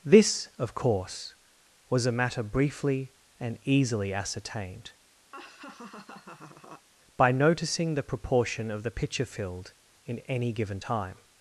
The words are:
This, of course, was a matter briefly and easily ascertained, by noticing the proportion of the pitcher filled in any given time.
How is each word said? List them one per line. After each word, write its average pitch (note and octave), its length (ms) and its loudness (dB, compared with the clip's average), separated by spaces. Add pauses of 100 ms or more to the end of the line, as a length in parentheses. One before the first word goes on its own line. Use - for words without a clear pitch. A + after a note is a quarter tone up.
This, G3+ 440 8 (100)
of B2 160 -4
course, - 640 -2 (560)
was B2 160 2
a B2 40 2
matter B2 300 -2
briefly C3 680 0 (280)
and A#2 240 -6
easily A#2+ 480 2
ascertained, G2+ 800 -8 (2250)
by B2+ 140 6
noticing D#3+ 640 2
the C#3 80 -2
proportion A#2 680 -2
of G#2 140 -8
the A2+ 80 -4
pitcher - 340 -4
filled F2+ 480 -10 (320)
in A#2 140 -8
any A#2+ 320 -4
given G#2 280 -4
time. G2 400 -6 (240)